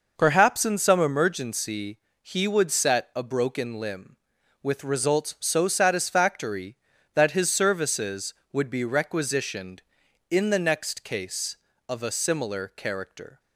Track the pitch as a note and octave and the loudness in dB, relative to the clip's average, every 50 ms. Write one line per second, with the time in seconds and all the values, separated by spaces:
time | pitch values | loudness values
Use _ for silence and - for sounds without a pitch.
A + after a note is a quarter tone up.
0 | _ _ _ - D#3+ D3+ C#3+ F#3 G3+ A#3+ - - - A3+ G#3 G3 - - F#3+ F3+ | _ _ _ 2 2 4 8 8 6 6 6 0 -2 -2 -2 0 4 4 4 4
1 | E3 C#3+ C#3 C#3 E3 F#3+ E3+ - C3 A#2 A2 - - - G#2+ G#2 G2+ G2+ G#2+ _ | 4 2 2 2 2 2 0 -4 -8 -6 -6 -8 -6 -6 -6 -6 -6 -8 -10 _
2 | _ _ _ _ _ - - F#3 F#3+ G#3 G#3 G#3+ F#3+ D#3 - - - D3 B2 A#2+ | _ _ _ _ _ -6 -4 -2 -2 2 2 2 2 2 0 0 2 2 2 2
3 | - _ _ B2 B2 A2+ C3 B2 B2 C3 - - B2 A#2+ A#2 G#2+ A2 G#2 G2 F#2 | 0 _ _ -8 -8 -4 -2 0 0 0 -2 -4 -6 -6 -6 -6 -6 -8 -8 -10
4 | F#2+ - - _ _ _ _ _ _ _ _ _ - C#3 C#3 - - C#3 C#3 C3 | -14 -20 -20 _ _ _ _ _ _ _ _ _ -4 -4 -4 -4 -2 -4 -2 0
5 | A#2 C#3+ D3 D#3 D3+ - - _ - - - D#3+ F3 F#3+ - - G3 F#3 F3+ F3+ | 2 2 2 0 0 -6 -12 _ -6 0 0 2 2 2 2 4 4 4 4 2
6 | - - - F3+ F3 G3 - - - A2+ G#2 F#2+ F#2 G2 - _ _ _ _ _ | -4 0 2 2 2 2 0 -4 -8 -6 -6 -6 -8 -10 -14 _ _ _ _ _
7 | _ _ _ D3+ D3+ D3+ C#3 F#3 F#3 - - - G3 G3 G3+ E3+ D#3 C3+ - - | _ _ _ 4 4 4 4 0 0 0 2 2 2 2 2 0 -2 -4 -2 -4
8 | A2 G2+ G2 G2 - - - _ _ _ - C3+ C#3 B2 B2 B2+ B2 A#2 B2 D3 | -4 -4 -6 -8 -10 -12 -14 _ _ _ -2 -2 -2 -2 -2 -4 -2 0 0 0
9 | D#3 - - E3 D3 C3+ C#3 C3+ - - - G2+ F#2 F#2 F#2 - _ _ _ _ | 0 0 -2 -4 -2 0 -2 -4 -4 -4 -8 -10 -10 -12 -16 -18 _ _ _ _
10 | _ _ _ _ _ _ E3+ F#3 G3+ G#3+ G#3 F#3+ E3+ D#3+ D#3 - - - - - | _ _ _ _ _ _ 0 0 2 2 0 2 2 0 0 -2 -4 -10 -10 -10
11 | _ - B2 G2+ F#2 F#2 - - - - - _ _ _ _ _ _ - B2+ A#2 | _ -6 -6 -6 -6 -6 -8 -8 -8 -8 -10 _ _ _ _ _ _ -8 -8 -6
12 | A#2 A2+ - - - - E3 D3+ B2+ G#2 G2+ G2 F#2+ G2 _ - - A2+ G2 F#2+ | -6 -6 -4 -4 -2 -2 -2 -2 -2 -4 -4 -6 -8 -8 _ -8 -6 -6 -4 -6
13 | F#2+ _ _ - E2+ - - _ _ _ _ | -8 _ _ -18 -18 -18 -18 _ _ _ _